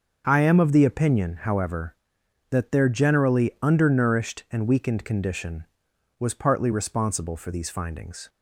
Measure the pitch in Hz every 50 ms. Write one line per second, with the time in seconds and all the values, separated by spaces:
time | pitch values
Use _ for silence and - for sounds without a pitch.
0 | _ _ _ _ _ 131 139 147 147 156 170 180 175 147 143 151 143 131 - -
1 | 156 151 135 107 92 85 85 85 - 110 104 98 92 85 87 82 82 80 _ _
2 | _ _ _ _ _ _ _ _ _ _ 131 127 113 _ - 139 135 131 117 107
3 | 143 147 151 147 139 131 127 123 120 113 _ _ - 147 165 156 160 147 139 127
4 | 123 117 113 113 110 - - - _ _ - 117 110 110 131 131 - 131 117 104
5 | - - 113 101 92 98 87 - - 85 82 78 80 _ _ _ _ _ _ _
6 | _ _ _ _ 123 117 - _ - 143 131 - - 123 110 107 - - - 113
7 | 110 110 - - 85 82 82 80 - 90 87 87 80 - - 95 85 85 82 69
8 | 52 87 87 - - - _ _